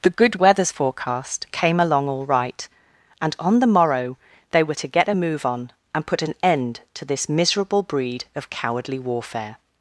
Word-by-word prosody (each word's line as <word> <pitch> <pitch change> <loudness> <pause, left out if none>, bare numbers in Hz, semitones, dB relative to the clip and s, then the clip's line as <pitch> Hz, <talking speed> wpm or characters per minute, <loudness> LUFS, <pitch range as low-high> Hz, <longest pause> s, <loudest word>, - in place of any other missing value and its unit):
The - - +7
good 220 +4 +4
weathers 190 -1 +6
forecast 130 -2 -3
came 170 0 +2
along 145 -5 +3
all 135 0 -4
right, 125 -3 -1 0.5
and 155 -1 -1
on 200 +8 +3
the 260 - +4
morrow 135 - +3 0.3
they 165 -1 +5
were 155 -1 -4
to 150 - -5
get 170 +7 +3
a 205 - +1
move 165 -6 -1
on 125 0 -4 0.2
and 155 0 -1
put 170 - -2
an 155 -1 -4
end 130 -10 +1
to - - -11
this 140 0 -3
miserable 195 +6 +2
breed 130 -8 -4
of 145 -2 -9
cowardly 125 +3 -4
warfare. 120 -3 -6
150 Hz, 185 wpm, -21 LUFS, 125-175 Hz, 0.5 s, The